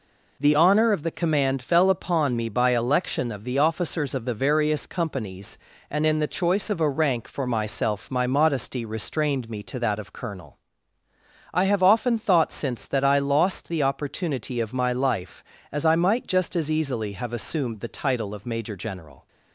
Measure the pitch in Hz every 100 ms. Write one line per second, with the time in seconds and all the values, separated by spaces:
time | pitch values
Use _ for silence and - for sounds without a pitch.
0 | _ _ _ _ 143 147 175 202 226 190
1 | 160 - 165 151 135 135 - 170 190 185
2 | - 170 143 120 113 110 123 120 120 151
3 | - - 120 104 113 131 156 - 175 -
4 | 143 131 120 107 135 151 151 151 - -
5 | 160 135 104 92 98 - - - _ 151
6 | 156 156 151 - 175 196 - 175 151 135
7 | 151 120 - - 127 117 107 - 117 104
8 | - 127 123 135 156 135 - 127 110 110
9 | - - 151 139 113 107 - 127 110 104
10 | 104 - 113 95 76 _ _ _ _ _
11 | _ _ _ _ - - 190 202 185 220
12 | 247 226 - 175 - - 139 120 - 139
13 | 139 139 139 143 185 - - 165 139 -
14 | 143 - 170 135 - 120 110 127 123 123
15 | 135 104 85 - _ - - 147 160 165
16 | 175 233 - 185 175 175 147 156 139 120
17 | 107 95 120 117 - 160 127 110 120 -
18 | 143 123 104 104 117 113 110 98 113 92
19 | 78 67 _ _ _